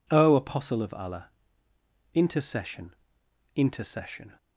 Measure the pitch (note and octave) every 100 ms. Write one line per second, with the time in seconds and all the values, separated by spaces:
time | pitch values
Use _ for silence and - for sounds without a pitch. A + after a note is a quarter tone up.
0 | _ D#3 D#3 C#3+ C#3 C#3 - A#2 G#2 -
1 | F#2 F2+ - _ _ _ _ _ _ _
2 | _ E3 E3+ D#3 - A2+ F#2+ - F2 _
3 | _ _ _ _ _ - C3+ - G#2 -
4 | - - G#2 - _